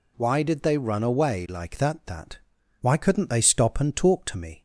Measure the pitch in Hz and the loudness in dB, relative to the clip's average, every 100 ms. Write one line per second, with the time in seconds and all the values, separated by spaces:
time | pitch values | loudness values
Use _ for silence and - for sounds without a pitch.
0 | _ - 117 139 151 151 160 151 117 104 | _ -4 0 0 0 0 0 0 0 0
1 | 117 127 151 98 87 90 87 - 143 156 | 0 2 0 -2 -6 -8 -10 -2 -2 -2
2 | - 85 - - _ _ _ _ 123 143 | -10 -12 -12 -20 _ _ _ _ 0 2
3 | - 190 185 117 - - 113 - 147 - | 2 0 0 2 2 4 2 2 -2 2
4 | 180 185 - 95 82 80 | 2 2 -4 -10 -10 -12